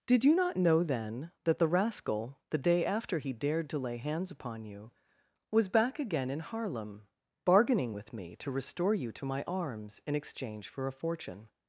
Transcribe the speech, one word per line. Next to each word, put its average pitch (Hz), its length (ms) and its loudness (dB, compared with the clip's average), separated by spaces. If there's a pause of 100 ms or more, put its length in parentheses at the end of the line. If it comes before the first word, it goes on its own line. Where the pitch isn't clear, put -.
Did 247 200 6
you 302 100 8
not 359 220 2
know 170 260 6
then 123 480 -2 (120)
that 160 160 2
the 165 80 4
rascal 156 720 0 (100)
the 156 80 -2
day 175 280 2
after 196 340 -2
he 131 140 -4
dared 147 360 -2
to 156 100 -2
lay 123 180 -2
hands 156 340 -4
upon 113 340 -8
you 104 260 -12 (600)
was 220 180 4
back 247 300 2
again 160 300 -2
in 139 100 -2
Haarlem 120 680 -6 (380)
bargaining 185 500 6
with 104 200 -8
me 95 240 -8
to - 140 -6
restore 175 420 0
you 127 180 -2
to - 140 -8
my 135 200 -2
arms 127 600 -6
in 147 100 -2
exchange 110 520 -6
for 135 200 -6
a 131 40 -2
fortune?" 113 580 -8 (180)